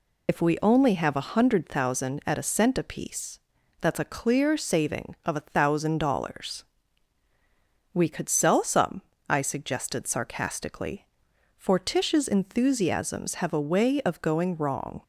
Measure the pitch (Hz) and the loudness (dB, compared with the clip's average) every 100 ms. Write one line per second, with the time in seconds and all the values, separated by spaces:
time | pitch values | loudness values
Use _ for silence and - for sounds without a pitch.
0 | _ _ - - 170 165 202 247 269 165 | _ _ -4 0 2 2 4 6 6 4
1 | 156 139 - 220 247 208 - 147 127 127 | 0 0 -2 2 4 2 0 -2 0 0
2 | 131 143 - 151 - - 233 262 - - | -4 -4 -4 -4 -2 2 2 2 -6 -10
3 | - - - - _ _ _ _ 170 - | -10 -10 -12 -14 _ _ _ _ -2 -2
4 | 156 - 226 240 285 311 - 170 151 - | -8 -4 0 2 2 0 0 0 0 -4
5 | - - - 151 - 170 147 151 156 160 | -8 -8 -4 -4 -2 2 2 2 0 0
6 | 151 87 53 - - - _ _ _ _ | 0 -2 -4 -10 -12 -12 _ _ _ _
7 | _ _ _ _ _ _ _ _ _ 175 | _ _ _ _ _ _ _ _ _ 0
8 | 165 - 156 - 165 247 453 175 - 190 | 0 0 -2 2 4 4 4 2 0 -4
9 | _ _ - 147 135 147 - 123 - 127 | _ _ -4 -2 -2 -6 -6 -6 -4 -6
10 | - - 117 - 92 - - - 82 - | -4 -6 -6 -6 -6 -6 -10 -8 -8 -10
11 | _ _ _ _ _ _ - 185 - 359 | _ _ _ _ _ _ 0 0 2 -2
12 | 381 311 269 202 185 - 262 254 165 92 | 2 0 2 0 0 0 0 2 0 0
13 | - 95 92 - 170 151 147 180 247 277 | -2 -6 -8 -4 -2 -2 0 2 2 2
14 | 185 160 160 156 180 165 147 131 - - | -2 -2 -2 0 0 0 -2 -2 -6 -12